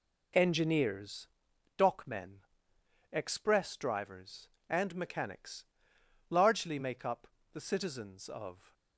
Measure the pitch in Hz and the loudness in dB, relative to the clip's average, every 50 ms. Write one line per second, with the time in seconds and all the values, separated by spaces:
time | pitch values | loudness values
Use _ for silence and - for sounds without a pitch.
0 | _ _ _ _ _ _ - 185 180 180 160 156 160 160 160 156 131 107 98 98 | _ _ _ _ _ _ 4 4 6 6 4 2 2 4 4 4 4 2 0 -4
1 | 104 104 - - - _ _ _ _ _ _ _ _ _ _ - 196 185 - - | -10 -12 -14 -16 -16 _ _ _ _ _ _ _ _ _ _ 4 4 4 4 0
2 | - 139 113 98 92 92 98 98 _ _ _ _ _ _ _ _ _ _ _ _ | -10 -6 -6 -6 -6 -10 -18 -20 _ _ _ _ _ _ _ _ _ _ _ _
3 | _ _ - 160 - - - - _ 214 214 202 - - - - - 131 107 101 | _ _ -6 -6 -4 -4 -6 -2 _ 4 4 4 2 -2 -8 -4 -2 0 0 -2
4 | 101 98 95 92 92 - - - - _ _ _ _ _ 160 175 202 190 170 180 | -4 -6 -12 -16 -16 -16 -18 -20 -20 _ _ _ _ _ 0 0 0 -2 -4 -6
5 | 175 - - 165 135 104 92 - - - - - - _ _ _ _ _ _ _ | -6 -4 -4 -4 -4 -4 -6 -12 -14 -16 -16 -16 -18 _ _ _ _ _ _ _
6 | _ _ _ _ _ _ 165 175 190 220 226 - - 165 151 139 135 131 123 - | _ _ _ _ _ _ 2 6 6 6 4 2 -2 -4 -4 -4 -4 -4 -6 -4
7 | - 127 117 _ - _ _ _ _ _ _ 156 - - 117 104 104 95 131 123 | -4 -4 -4 _ -8 _ _ _ _ _ _ -12 -4 -4 -2 -2 -2 -4 -6 -6
8 | 107 98 95 98 - - - 123 107 92 90 95 - - _ _ _ _ _ | -10 -10 -12 -14 -12 -10 -10 -8 -8 -10 -10 -12 -20 -20 _ _ _ _ _